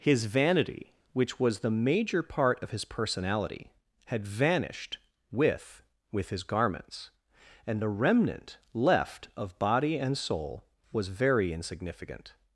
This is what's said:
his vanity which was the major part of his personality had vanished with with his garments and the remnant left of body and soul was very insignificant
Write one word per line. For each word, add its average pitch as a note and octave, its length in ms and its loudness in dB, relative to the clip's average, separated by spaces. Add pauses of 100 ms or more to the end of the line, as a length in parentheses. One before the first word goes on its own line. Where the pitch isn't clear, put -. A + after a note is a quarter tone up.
his B2+ 240 4
vanity C3+ 680 0 (180)
which B2+ 260 0
was A#2+ 200 2
the A#2 100 -2
major D#3+ 540 2
part B2+ 400 0
of G#2 80 -10
his G#2+ 140 -6
personality G2+ 840 -4 (380)
had G#2+ 180 -4
vanished A#2 720 -2 (340)
with - 520 0 (280)
with G2 200 -2
his F#2 100 -4
garments - 720 -2 (560)
and G#2+ 120 -2
the G#2 160 -2
remnant D#3+ 640 2 (160)
left A#2+ 540 2 (100)
of G2+ 220 -8
body C3 400 2
and C3+ 180 -2
soul D2+ 460 -6 (280)
was G#2 160 -2
very G2+ 460 2
insignificant E2 800 -10 (220)